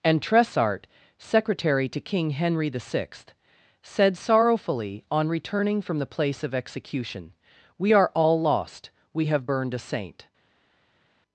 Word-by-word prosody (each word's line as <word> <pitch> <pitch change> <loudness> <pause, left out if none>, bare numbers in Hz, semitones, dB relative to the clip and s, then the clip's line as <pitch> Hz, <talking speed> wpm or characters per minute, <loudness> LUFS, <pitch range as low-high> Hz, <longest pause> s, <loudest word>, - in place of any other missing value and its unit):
And 160 -2 +4
Tressart, 230 +1 +2 0.3
secretary 175 - +1
to 150 - -6
King 165 -2 -2
Henry 160 +1 0
the 125 -3 -6
Sixth., 115 - -7 0.5
said 195 -2 +2
sorrowfully, 220 - +2
on 155 0 +2
returning 205 +6 -1
from 170 -5 -4
the 140 - -5
place 140 -4 -2
of - - -4
execution, 115 - -7 0.4
"We 200 +4 +3
are 200 -3 +7
all 160 0 +4
lost; 155 -2 -2 0.2
we 160 0 -1
have 150 -5 0
burned 130 -2 -2
a 125 - -4
saint." - - -8
160 Hz, 135 wpm, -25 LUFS, 135-195 Hz, 0.5 s, are